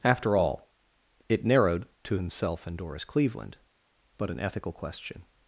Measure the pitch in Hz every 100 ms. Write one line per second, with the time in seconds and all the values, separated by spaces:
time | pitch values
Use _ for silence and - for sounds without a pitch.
0 | - 123 110 101 80 - _ _ _ _
1 | _ _ _ 110 113 131 95 85 - _
2 | - 98 87 - 90 85 - 85 85 -
3 | - 147 139 113 52 - _ _ _ _
4 | _ - 98 87 98 107 - - 80 -
5 | - 90 87 _